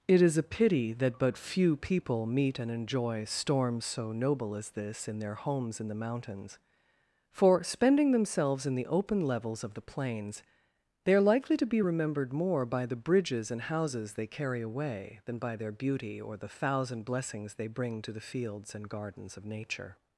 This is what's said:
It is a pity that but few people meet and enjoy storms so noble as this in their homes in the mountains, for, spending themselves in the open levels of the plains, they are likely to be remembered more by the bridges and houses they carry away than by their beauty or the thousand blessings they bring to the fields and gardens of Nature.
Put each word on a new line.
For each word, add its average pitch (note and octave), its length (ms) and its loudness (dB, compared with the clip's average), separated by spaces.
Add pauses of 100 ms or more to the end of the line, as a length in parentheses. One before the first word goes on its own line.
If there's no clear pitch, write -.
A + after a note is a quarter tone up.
It F#3 140 8
is E3 160 8
a D#3+ 60 4
pity D3+ 500 2
that B2 260 0
but B2+ 180 2
few F3 400 2
people C3 480 0
meet C3+ 340 0
and A#2 120 -4
enjoy A#2 540 -2
storms B2 600 0
so A2+ 260 -6
noble A#2 440 0
as G#2+ 160 -8
this G#2 360 -6
in G#2+ 120 -6
their G#2 160 -4
homes B2+ 440 -4
in A2 80 -4
the G#2+ 80 -6
mountains, A2 640 -8 (720)
for, F#3 340 6
spending C#4 480 4
themselves D3+ 540 2
in C3+ 100 2
the B2+ 120 -2
open G3 340 0
levels A#2 420 -2
of A2 100 -8
the - 80 -12
plains, A2 600 -6 (600)
they F#3 100 6
are G3+ 80 8
likely A3+ 340 4
to D4 100 2
be A3+ 160 2
remembered D#3 540 0
more D#3 320 2
by B2+ 220 -2
the B2 100 -4
bridges C3 540 2
and A#2 120 -4
houses C3 520 -4
they A2 120 -4
carry B2+ 340 -4
away A2+ 680 -6
than A#2+ 100 -6
by A#2 180 -4
their G#2+ 160 -6
beauty A#2 500 -4
or G#2+ 160 -8
the G#2 120 -12
thousand C3 560 -2
blessings A2+ 500 -6
they A2 120 -6
bring A2+ 340 -4
to G#2+ 120 -10
the G#2+ 80 -10
fields G#2 540 -8
and G#2 140 -10
gardens G2+ 480 -10
of G2 80 -16
Nature. G#2 540 -10 (180)